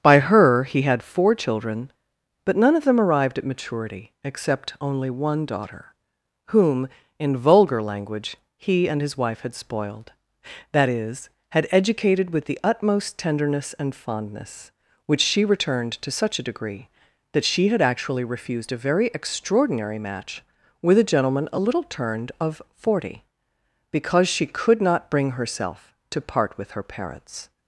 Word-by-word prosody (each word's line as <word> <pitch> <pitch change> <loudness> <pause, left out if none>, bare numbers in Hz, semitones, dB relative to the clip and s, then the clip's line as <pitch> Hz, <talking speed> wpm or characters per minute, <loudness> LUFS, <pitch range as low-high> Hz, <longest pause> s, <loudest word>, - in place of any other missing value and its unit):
By 145 -1 +11
her 145 - +7
he 135 +1 -1
had 125 -4 +1
four 195 - +3
children, 115 - -4 0.5
but 190 - 0
none 250 +10 +6
of 320 -3 0
them 255 -3 +5
arrived 145 - +2
at - - -5
maturity, 115 -6 -8
except 140 0 -4
only 135 -2 -3
one 150 +4 -2
daughter, 115 -7 -10 0.6
whom, 150 -12 +4 0.3
in 145 -3 -1
vulgar 140 - +6
language, 105 +1 -7 0.2
he 180 -3 +1
and 150 -1 -2
his 145 -1 -4
wife 115 -3 -3
had 125 -1 -8
spoiled; 110 -1 -9 0.6
that 140 -2 +4
is, 120 +1 -5 0.2
had 160 -1 +1
educated 190 -1 +3
with 155 -3 -2
the 145 - -5
utmost 210 -1 0
tenderness 150 -4 -2
and 140 -3 -4
fondness, 110 -6 -10 0.3
which 150 -2 +2
she 205 - +4
returned 135 - 0
to 140 - -7
such 215 +9 -1
a - - -8
degree, 110 -4 -9 0.5
that - - +1
she 180 +2 +3
had 235 +3 +1
actually 125 +1 0
refused 120 0 -7
a 130 - -4
very 150 - +1
extraordinary 190 - -1
match 100 -3 -9 0.4
with 180 +4 +5
a 230 - +8
gentleman 140 -7 +1
a - - -3
little 245 - +1
turned 120 - -6
of 160 -1 -4 0.2
forty, 210 -6 -3 0.7
because 175 +4 +2
she 175 - 0
could 230 -1 +2
not 175 -3 +1
bring 140 -2 +1
herself 120 -2 -6 0.2
to - - -4
part - - -2
with - - -11
her - - -8
parents. - - -12
140 Hz, 155 wpm, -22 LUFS, 120-185 Hz, 0.7 s, By